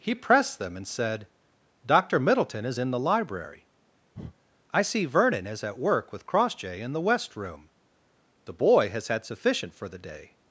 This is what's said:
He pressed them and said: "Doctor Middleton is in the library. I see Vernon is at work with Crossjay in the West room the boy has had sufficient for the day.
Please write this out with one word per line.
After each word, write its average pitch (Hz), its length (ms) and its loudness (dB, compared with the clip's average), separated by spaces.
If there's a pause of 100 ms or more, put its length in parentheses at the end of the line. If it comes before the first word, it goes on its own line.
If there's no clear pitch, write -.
He 233 140 -2
pressed 262 420 4
them 90 180 -8
and 95 120 -10
said: 113 400 -4 (580)
"Doctor 165 340 4
Middleton 131 460 2
is 123 140 -4
in 127 120 0
the 127 160 0
library. 120 640 -2 (1000)
I 190 140 2
see 202 220 0
Vernon 139 420 2
is 107 160 -8
at 104 160 -6
work 143 340 0
with 101 140 -12
Crossjay 175 520 0
in 123 140 -6
the 160 120 -4
West 226 300 -2
room 82 360 -12 (760)
the 95 80 -12
boy 143 360 4
has 107 180 -6
had 113 180 -2
sufficient 123 480 -4
for 98 160 -12
the 92 80 -16
day. 80 400 -16 (140)